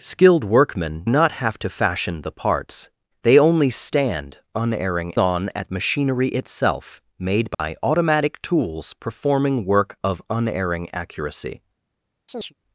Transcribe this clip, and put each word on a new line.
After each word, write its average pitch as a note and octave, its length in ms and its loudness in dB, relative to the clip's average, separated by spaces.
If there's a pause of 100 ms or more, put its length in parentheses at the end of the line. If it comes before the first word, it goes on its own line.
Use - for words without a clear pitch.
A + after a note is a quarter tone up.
Skilled F3+ 400 6
workmen F#2 640 0
not D3 240 2
have A2+ 260 -4
to G2+ 100 -6
fashion F2+ 540 -2
the F2+ 80 -6
parts. - 600 -4 (340)
They C3 160 8
only D#3 300 4
stand F#2 680 -2 (160)
unerring F#2 640 -2
on F#2 340 0
at G2 200 -8
machinery C3 560 -2
itself - 720 -4 (180)
made G2+ 320 0
by D#2 320 -6
automatic D3+ 580 0
tools E2+ 520 -2
performing C#3 720 -2
work G2+ 400 2
of F#2+ 240 -2
unerring F2+ 640 -2
accuracy. D#2 720 -8 (1080)